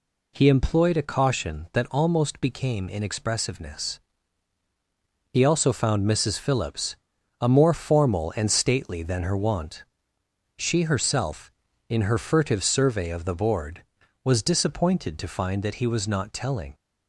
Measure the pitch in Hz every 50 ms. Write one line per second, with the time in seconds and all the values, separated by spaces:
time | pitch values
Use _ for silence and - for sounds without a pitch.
0 | _ _ _ _ _ _ _ - 139 139 139 131 - - - 165 170 175 175 160
1 | 143 - - 135 135 131 127 - - 82 78 76 80 - - 120 123 - - 139
2 | 160 170 170 165 151 - - - - 131 - - - 131 120 101 95 82 92 104
3 | 104 98 - - _ 113 113 110 - - 90 87 78 73 73 - - - - -
4 | _ _ _ _ _ _ _ _ _ _ _ _ _ _ _ _ _ _ _ _
5 | _ _ _ _ _ _ - 131 127 143 160 - - 143 117 - - 110 107 104
6 | 98 104 110 - - 110 98 - - - 139 117 80 73 - - - - - _
7 | _ _ _ _ _ _ _ _ 120 123 127 139 151 170 175 - - - 156 147
8 | 147 131 101 85 80 82 - - 107 104 - - - 143 123 135 - - 92 85
9 | 82 80 90 90 87 85 101 98 101 110 107 87 78 78 - - - _ _ _
10 | _ _ _ _ _ _ _ _ _ _ _ - - - - 170 170 156 156 113
11 | - - - 131 98 78 - - - - _ _ _ _ _ _ _ _ 117 113
12 | 104 98 117 110 - - - 160 147 - 123 98 - - - - 135 135 113 104
13 | 87 85 85 85 85 95 90 82 104 113 110 90 76 82 85 - _ _ _ _
14 | _ _ _ _ _ 135 127 110 - - 175 - - 160 - - 170 175 190 175
15 | - 95 78 - - 90 - - 95 92 95 101 98 104 104 - 123 117 117 117
16 | 95 107 104 95 98 104 - - - 131 139 104 76 69 73 _ _ _ _ _
17 | _